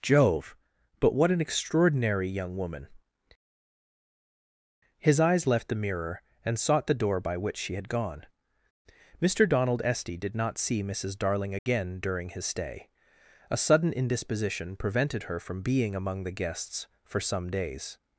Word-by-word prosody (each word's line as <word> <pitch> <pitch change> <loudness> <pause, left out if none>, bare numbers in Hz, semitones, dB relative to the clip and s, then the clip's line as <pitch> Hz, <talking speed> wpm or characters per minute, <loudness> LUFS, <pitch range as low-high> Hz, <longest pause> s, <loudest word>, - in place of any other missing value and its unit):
Jove! 140 -1 +5 0.4
But - - +5
what 160 +6 +5
an 180 -2 +3
extraordinary 135 - +3
young 95 -1 -5
woman!" 85 -7 -6 2.1
His 155 -1 +5
eyes 165 +1 +5
left 120 -3 +2
the 120 - -2
mirror 95 -4 -4 0.2
and 115 0 -1
sought 150 +5 +3
the 150 - +4
door 105 -6 +1
by 85 0 -4
which 105 +4 -4
she 90 - -4
had 100 0 -8
gone. 110 -11 -4 0.9
Mister 185 +5 +5
Donald 125 - +2
Estey 120 -8 -1
did 100 +3 -5
not 115 -1 -2
see 115 -5 0
Missus 95 -1 -4
Darling 100 -1 -1
again 95 -3 -2
during 90 -1 -3
his - - -5
stay. - - -5 0.6
A - - -1
sudden 160 +2 +5
indisposition 110 -7 -2
prevented 110 +3 0
her 85 - -5
from 90 +2 -8
being 120 -4 +1
among 95 0 -4
the 90 - -5
guests 85 -3 -5 0.2
for - - -3
some 90 -2 -2
days. 90 -8 -5
100 Hz, 150 wpm, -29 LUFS, 95-125 Hz, 2.1 s, Jove